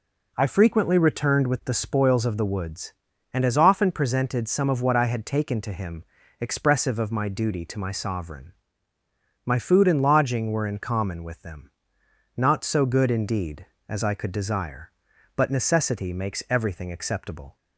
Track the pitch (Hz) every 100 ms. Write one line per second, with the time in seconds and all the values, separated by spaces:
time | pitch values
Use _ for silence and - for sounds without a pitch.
0 | _ _ _ - 135 - 226 226 175 180
1 | 160 - 147 139 131 127 - 120 - 139
2 | 131 127 117 107 101 98 82 80 - _
3 | _ _ _ 127 127 123 170 196 190 -
4 | 135 131 131 123 113 - 139 127 123 120
5 | 120 120 - 139 151 117 104 87 90 82
6 | - _ _ _ 120 - 151 143 135 113
7 | 107 110 104 98 113 92 85 107 95 95
8 | 104 92 85 71 76 _ _ _ _ _
9 | _ _ _ _ - 120 - 185 185 156
10 | 139 151 135 120 110 107 107 101 - 117
11 | 101 85 82 80 85 76 - _ _ _
12 | _ _ _ - 131 151 - 151 135 131
13 | 127 113 107 113 82 76 - _ - 107
14 | 107 101 101 101 98 104 82 67 87 _
15 | _ _ _ - 135 131 - 165 - 113
16 | 92 90 98 - - 123 110 90 90 85
17 | - 110 - 76 69 _ _